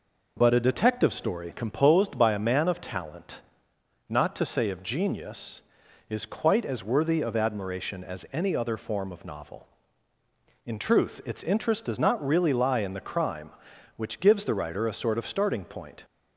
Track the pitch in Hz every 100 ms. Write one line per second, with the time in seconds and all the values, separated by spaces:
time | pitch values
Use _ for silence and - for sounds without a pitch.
0 | _ _ _ - 120 123 117 - 233 247
1 | - - 113 87 87 - 113 - 143 170
2 | 202 123 113 104 110 135 170 165 - 101
3 | 80 82 - - _ _ _ _ _ _
4 | _ 117 175 - - - 110 90 95 131
5 | 196 98 85 113 - - _ _ _ -
6 | _ 107 - - 156 202 156 123 98 135
7 | 160 165 117 110 110 104 95 92 - 92
8 | 90 92 - 139 196 147 117 110 - 104
9 | 98 85 85 76 73 - - _ _ _
10 | _ _ _ _ _ _ - 107 - 220
11 | 104 - - - - 214 - 214 - 110
12 | 165 240 139 165 175 123 127 123 98 95
13 | - 170 143 78 76 - - - - -
14 | 110 - 190 208 135 101 82 85 113 104
15 | 117 110 - - 202 117 90 - 76 -
16 | - _ _